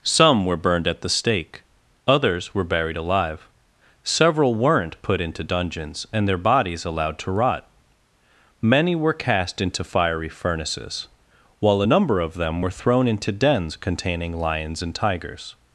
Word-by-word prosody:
Some 155 Hz, -, +6 dB
were 90 Hz, -1 st, 0 dB
burned 85 Hz, 0 st, +1 dB
at -, -, -1 dB
the -, -, -6 dB
stake; 105 Hz, -9 st, 0 dB, 0.5 s
others 85 Hz, +4 st, +2 dB
were 95 Hz, -, 0 dB
buried 80 Hz, -1 st, -2 dB
alive; 85 Hz, -1 st, -2 dB, 0.6 s
several 155 Hz, -6 st, +4 dB
weren't 115 Hz, -, +1 dB
put 95 Hz, -3 st, 0 dB
into 80 Hz, -2 st, -6 dB
dungeons 80 Hz, -2 st, -5 dB
and 110 Hz, -2 st, 0 dB
their 95 Hz, -2 st, +1 dB
bodies 85 Hz, -1 st, +1 dB
allowed 80 Hz, -1 st, -3 dB
to 95 Hz, -, -5 dB
rot; 120 Hz, +6 st, 0 dB, 0.9 s
many 145 Hz, +10 st, +4 dB
were 160 Hz, 0 st, +2 dB
cast 100 Hz, -, -1 dB
into 95 Hz, -2 st, -2 dB
fiery 80 Hz, -2 st, -1 dB
furnaces, 80 Hz, -2 st, -5 dB, 0.5 s
while 100 Hz, -1 st, +4 dB
a -, -, +2 dB
number 115 Hz, -, +4 dB
of 80 Hz, -2 st, -4 dB
them 85 Hz, 0 st, -3 dB
were 90 Hz, +1 st, -1 dB
thrown 125 Hz, +6 st, +2 dB
into 110 Hz, -1 st, -1 dB
dens 105 Hz, -, +1 dB
containing 85 Hz, -2 st, -4 dB
lions 80 Hz, 0 st, -3 dB
and 85 Hz, -2 st, -6 dB
tigers. -, -, -4 dB
90 Hz, 150 wpm, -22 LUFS, 80-110 Hz, 0.9 s, Some